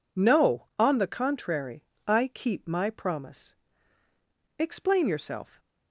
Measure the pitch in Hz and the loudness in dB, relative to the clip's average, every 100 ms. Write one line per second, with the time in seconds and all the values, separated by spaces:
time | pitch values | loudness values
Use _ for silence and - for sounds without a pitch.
0 | _ - 202 302 208 120 _ - 240 262 | _ 2 4 6 4 2 _ 0 2 2
1 | 190 - 262 285 - 156 135 120 _ _ | 0 -2 -4 -4 -4 -4 -4 -12 _ _
2 | - 220 254 - 254 196 - 170 208 214 | 0 0 0 -4 -4 -4 -4 -4 -4 -4
3 | 190 156 135 - - _ _ _ _ _ | -6 -4 -10 -18 -20 _ _ _ _ _
4 | _ _ _ _ _ - - - 370 392 | _ _ _ _ _ -8 -6 -4 0 2
5 | 269 151 - 113 - _ _ _ _ | 2 -2 -6 -10 -10 _ _ _ _